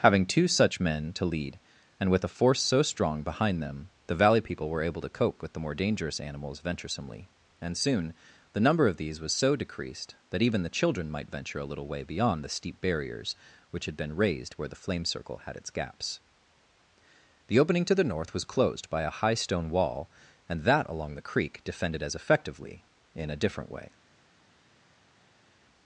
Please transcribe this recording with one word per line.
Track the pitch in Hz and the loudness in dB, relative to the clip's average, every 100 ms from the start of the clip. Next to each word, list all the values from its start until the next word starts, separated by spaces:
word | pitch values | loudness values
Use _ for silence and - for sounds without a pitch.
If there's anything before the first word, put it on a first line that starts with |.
Having | 117 98 | 8 8
two | 92 - 180 | 4 2 2
such | - 101 - | 4 4 4
men | 85 78 78 | 0 0 -4
to | - | -2
lead | 87 80 69 - _ _ _ _ | 0 0 -4 -10 _ _ _ _
and | 98 | 4
with | 92 | 4
a | 87 | 2
force | - 123 135 | 4 4 4
so | - 131 | 2 2
strong | 151 - 87 76 | 2 0 0 0
behind | 78 - 107 87 | -4 0 0 0
them | 73 69 82 _ - | -4 -8 -14 _ -6
the | |
valley | 85 104 113 | 6 8 6
people | - 90 78 | 2 -6 -2
were | 80 | 0
able | 82 82 | -2 -2
to | 71 | -8
cope | - 110 - | 0 0 0
with | 80 | -10
the | - | -6
more | 78 | -6
dangerous | 73 98 104 80 - | -2 -2 0 -4 -6
animals | 73 71 71 73 | -8 -10 -10 -8
venturesomely, | 87 - 80 - 69 53 90 _ _ _ | -6 -6 -8 -10 -10 -14 -18 _ _ _
and | 85 87 | -8 -2
soon | 143 120 82 - - - _ | 0 0 -2 -8 -20 -20 _
the | 104 | 2
number | 120 165 120 | 4 6 4
of | 82 | 2
these | 78 78 | -6 -6
was | 78 | -6
so | - 135 143 | 0 0 0
decreased | 98 - 65 - - - _ | -4 -8 -12 -12 -18 -20 _
that | 92 | 0
even | 120 107 | 2 2
the | 82 | -2
children | - 170 113 78 | 0 0 0 -4
might | 73 - | -6 -8
venture | 73 69 76 | -10 -8 -8
a | |
little | 71 71 71 | -8 -8 -6
way | 73 | -8
beyond | 69 80 117 82 | -6 0 0 0
the | 71 | -4
steep | - 90 - | -8 -10 -4
barriers | 92 80 67 57 - - - - _ | -2 -2 -4 -8 -10 -12 -18 -20 _
which | 87 - | -8 -8
had | 76 | -6
been | 76 | -6
raised | 80 104 71 62 | 0 0 0 -8
where | - 73 | -10 -10
the | 76 | -8
flame | - 87 | -4 -2
circle | 82 - - 60 | -2 -6 -10 -12
had | - 69 | -10 -12
its | - | -10
gaps. | 82 67 - - - _ _ _ _ _ _ _ _ _ _ _ _ - | -8 -8 -8 -10 -10 _ _ _ _ _ _ _ _ _ _ _ _ 2
The | 107 | 4
opening | 156 175 175 | 6 4 4
to | |
the | 196 | 2
north | 156 80 80 | 2 0 -4
was | 92 | -6
closed | - - 104 - - | -2 2 2 2 -4
by | 80 | -2
a | 76 - | -2 0
high | 110 | 0
stone | 113 - 90 80 | 0 0 -2 2
wall | 87 80 62 - - - _ - | 2 2 -2 -10 -16 -20 _ -6
and | 85 | 0
that | 82 151 - | 2 2 0
along | 80 76 71 | -6 -6 -10
the | - | -4
creek | 131 78 - | -2 -2 -4
defended | - - 87 78 | -10 -4 -4 -2
as | 73 | -6
effectively, | 80 - 156 - 71 - 90 _ _ _ - | -6 2 2 2 -12 -14 -16 _ _ _ -8
in | 76 | -6
a | 76 | 0
different | 104 - - | -2 -2 -10
way. | - - _ _ _ _ _ _ _ _ _ _ _ _ _ _ _ _ _ _ _ | -12 -14 _ _ _ _ _ _ _ _ _ _ _ _ _ _ _ _ _ _ _